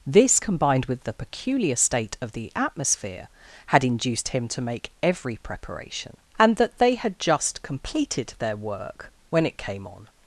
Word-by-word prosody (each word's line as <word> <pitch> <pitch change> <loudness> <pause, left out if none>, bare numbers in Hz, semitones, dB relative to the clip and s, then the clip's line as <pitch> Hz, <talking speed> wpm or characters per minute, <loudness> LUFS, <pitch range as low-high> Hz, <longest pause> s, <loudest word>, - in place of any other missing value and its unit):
This, 215 - +8
combined 150 - +2
with 125 0 -5
the 115 - -6
peculiar 255 - -2
state 120 -3 +2
of 125 -4 -7
the 115 -2 -10
atmosphere, - - -1 0.4
had 145 - +6
induced 120 -2 -1
him 125 -3 -3
to 130 - -4
make 120 -2 -6
every 160 -9 0
preparation, - - -10 0.2
and 220 +1 +8
that 235 -1 +1
they 245 0 +6
had 225 -6 -5
just 155 -4 +1
completed 140 - -4
their 110 -2 -3
work 105 -2 -10 0.2
when 165 0 +3
it 140 - -4
came 100 -1 -8
on. 90 - -18
130 Hz, 165 wpm, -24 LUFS, 115-190 Hz, 0.4 s, This